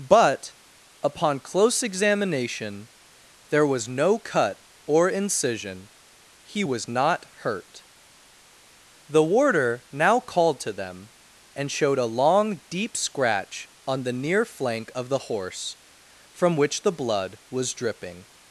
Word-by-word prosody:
But, - - +5 0.5
upon 140 -3 0
close 215 - +3
examination, 170 - -1 0.6
there 150 0 +4
was 130 -5 -1
no 145 - +2
cut 225 - -1 0.2
or 160 +4 +5
incision; 105 - -2 0.5
he 205 - -4
was 125 - -3
not 125 +2 +1
hurt. - - -7 1.2
The 155 +1 +5
warder 155 - +3
now 200 - +4
called 165 - +1
to - - -5
them, 95 +2 -11 0.5
and 140 -1 -4
showed 140 -3 +2
a 125 - +2
long 160 - +3
deep 200 +8 -4
scratch - - -1 0.2
on 135 0 -2
the 125 - -2
near 155 - +1
flank 120 - -5
of 125 -1 -6
the 135 - 0
horse, 95 -7 -7 0.5
from 175 -2 +1
which 145 0 +1
the 205 - +2
blood 115 - -4
was 125 0 -2
dripping. 90 -6 -8
140 Hz, 125 wpm, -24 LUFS, 120-185 Hz, 1.2 s, But